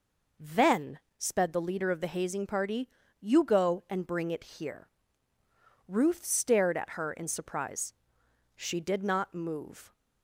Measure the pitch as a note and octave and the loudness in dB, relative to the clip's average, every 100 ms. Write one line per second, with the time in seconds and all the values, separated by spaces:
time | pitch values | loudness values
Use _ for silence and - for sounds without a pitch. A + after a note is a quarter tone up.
0 | _ _ _ _ D#3 E3 D#4 G#3 C#3 C#3 | _ _ _ _ -4 4 6 4 -2 -14
1 | _ _ - - F3+ F3 E3+ F#3+ F#3 E3+ | _ _ -4 0 2 0 -2 -2 -2 -2
2 | E3+ F3+ F3+ G3 G3+ G3 G3 A3 B3+ _ | -4 -2 -2 -2 -2 -2 -2 -4 -6 _
3 | _ _ G3+ D4 D4 G3+ F3+ F3+ _ F#3+ | _ _ 4 4 6 4 4 0 _ -6
4 | F3 F3 E3 E3 - - D3 - - _ | -2 -2 -2 -4 -8 -10 -10 -10 -20 _
5 | _ _ _ _ _ _ _ _ - G3 | _ _ _ _ _ _ _ _ -4 2
6 | D#4 F4 - - - A3 F3+ D#3+ - - | 2 2 -4 -4 4 4 4 0 -6 -6
7 | D#3 - E3 - - D#3 C3+ - - _ | -6 -6 -6 -6 -6 -6 -6 -8 -10 _
8 | _ _ _ _ _ _ - F3 E3 G3 | _ _ _ _ _ _ -6 -4 -2 -2
9 | G3 F#3+ F#3+ F3 E3 D3+ - - - _ | 0 -2 -2 -6 -6 -6 -8 -16 -20 _
10 | _ _ | _ _